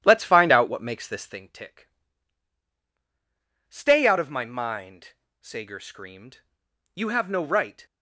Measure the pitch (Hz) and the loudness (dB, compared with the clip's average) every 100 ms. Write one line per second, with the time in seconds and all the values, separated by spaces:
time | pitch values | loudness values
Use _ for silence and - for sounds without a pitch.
0 | 196 220 - 175 175 123 120 - 117 117 | 6 4 6 4 6 4 4 -6 -8 -12
1 | - 101 - 98 95 - 104 _ _ _ | -10 -12 -12 -18 -18 -20 -20 _ _ _
2 | _ _ _ _ _ _ _ _ _ _ | _ _ _ _ _ _ _ _ _ _
3 | _ _ _ _ _ _ _ - - 294 | _ _ _ _ _ _ _ -6 2 4
4 | 254 185 143 139 117 123 117 107 95 92 | 4 2 -2 -8 -8 -8 -6 -8 -12 -20
5 | - _ _ _ - 117 101 98 - - | -20 _ _ _ -16 -14 -14 -16 -16 -18
6 | 95 95 117 - _ _ _ _ _ - | -20 -20 -20 -20 _ _ _ _ _ -8
7 | 214 240 185 190 147 185 113 - - _ | -6 -4 -4 -6 -2 -4 -4 -14 -20 _